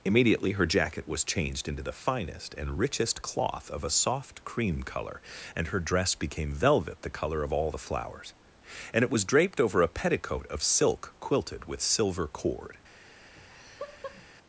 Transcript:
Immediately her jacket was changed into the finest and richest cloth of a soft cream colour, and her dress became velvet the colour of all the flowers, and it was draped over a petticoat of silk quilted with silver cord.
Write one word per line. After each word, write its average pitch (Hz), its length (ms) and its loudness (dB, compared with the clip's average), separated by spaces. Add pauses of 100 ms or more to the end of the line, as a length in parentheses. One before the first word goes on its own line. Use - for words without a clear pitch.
Immediately 104 500 6
her 98 120 4
jacket 80 420 0
was 78 160 -4
changed 69 440 -2
into 73 160 -4
the 67 80 -4
finest - 640 -4
and 73 240 -4
richest 113 440 0
cloth - 480 -4
of 73 140 -6
a 69 80 -2
soft - 540 0
cream 87 400 0
colour, - 360 -6 (360)
and 82 120 -2
her 98 120 0
dress 90 340 0
became 76 380 -4
velvet 95 500 2
the - 80 -4
colour 78 320 -2
of 73 100 -2
all 76 200 0
the - 80 -6
flowers, - 560 -8 (580)
and 117 100 4
it 120 80 2
was 113 140 2
draped 165 340 4
over 98 220 4
a 85 80 6
petticoat - 600 -2
of 73 140 -4
silk - 580 2
quilted - 440 0
with 69 160 -6
silver 90 480 0
cord. - 500 -4 (1700)